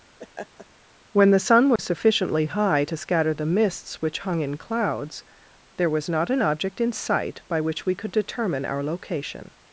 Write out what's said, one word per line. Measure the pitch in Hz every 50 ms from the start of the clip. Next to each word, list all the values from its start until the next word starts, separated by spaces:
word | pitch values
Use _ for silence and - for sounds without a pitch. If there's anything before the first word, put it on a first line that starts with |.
| _ _ _ _ - - _ - - _ _ - - _ _ _ _ _ _ _ _ _ _
When | 202 202 196
the | 196 190
sun | - - 233 233 262 277
was | 254 - -
sufficiently | - 175 - - 220 214 - 190 - - 156 156
high | 156 165 208 208 196 160 143 147
to | - 165
scatter | 156 - - 180 165 156 160 156
the | 143 147
mists | 156 170 208 220 196 - - - - - -
which | - 156 - -
hung | - 202 175 165
in | 151 139 143
clouds, | 147 - - 226 240 220 160 127 110 139 156 - - - - - - - - - _ _ _ _
there | - 180 165
was | 151 156 147 -
not | 165 156 165 -
an | 254 277
object | 214 160 151 151 - 190 - -
in | 233 240 226
sight | - - - 202 135 85 82 - - -
by | _ 175 160
which | 156 160 151 - -
we | 185 185
could | - - 196
determine | - 220 202 - - - 226 196 151 135 135
our | - 139 143 143
location. | 147 165 170 - - 180 143 - - - - - - - _ _ _